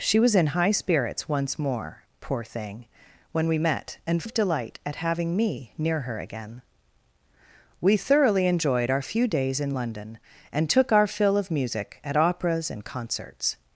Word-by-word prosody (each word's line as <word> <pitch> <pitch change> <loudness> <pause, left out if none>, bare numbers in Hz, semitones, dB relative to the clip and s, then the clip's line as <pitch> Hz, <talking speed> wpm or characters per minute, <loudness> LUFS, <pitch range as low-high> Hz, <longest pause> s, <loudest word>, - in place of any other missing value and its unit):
She 215 - +5
was 235 0 +5
in 180 -6 +5
high 175 +6 +2
spirits 160 - 0
once 140 0 -1
more, 135 -6 -4 0.2
poor 115 - -4
thing, 110 0 -9 0.5
when 160 0 +1
we 160 -1 +1
met 160 -1 -2
and 170 0 0
of 225 - -8
delight 165 - -1
at 145 +3 -5
having 165 +1 -1
me 205 - -2
near 160 0 0
her 125 -5 -6
again. 110 +3 -10 1.2
We 200 +4 +5
thoroughly 215 -5 +4
enjoyed 140 -9 +1
our 135 +1 +1
few 235 - 0
days 135 -6 0
in 140 -1 -2
London 115 -3 -6 0.3
and 155 +1 0
took 260 - +4
our 210 -1 +6
fill 200 0 +2
of 195 -3 -1
music 125 -9 -3
at 140 0 -4
operas 165 0 +1
and 105 - -9
concerts. 125 -4 -3
155 Hz, 170 wpm, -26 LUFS, 125-185 Hz, 1.2 s, our